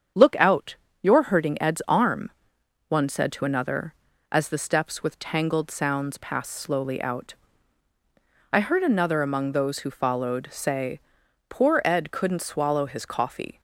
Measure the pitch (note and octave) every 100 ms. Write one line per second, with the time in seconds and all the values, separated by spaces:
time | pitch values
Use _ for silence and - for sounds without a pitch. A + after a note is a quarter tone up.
0 | _ F#3 C#4+ - F3+ F3+ - - _ _
1 | F3+ C4+ C#4+ F3+ D3+ D3 D#3 D#3+ - E3+
2 | A#3 B2 - _ _ _ _ _ _ D#3
3 | C#3+ - - - C#3 C3+ B2+ C#3 D#3+ _
4 | _ _ _ D3+ D3+ D3+ - D#3 D#3 -
5 | D#3 - - D#3+ D#3+ D#3+ D#3 - C#3+ C#3
6 | C#3 - - C3 - - - C#3 C3 C3
7 | C3 B2 - - _ _ _ _ _ _
8 | _ _ _ _ _ G3+ G3+ F4+ F4+ G3
9 | E3+ D#3 C#3+ C#3 C#3 C#3 C#3 C#3 C#3 -
10 | C3 B2+ B2 B2 - - - C#3 C3 C#3+
11 | _ _ _ _ _ - C4+ D#4+ - F3
12 | D#3 - F#3 F3 - - D3 D3 C#3 -
13 | - - B2 - - _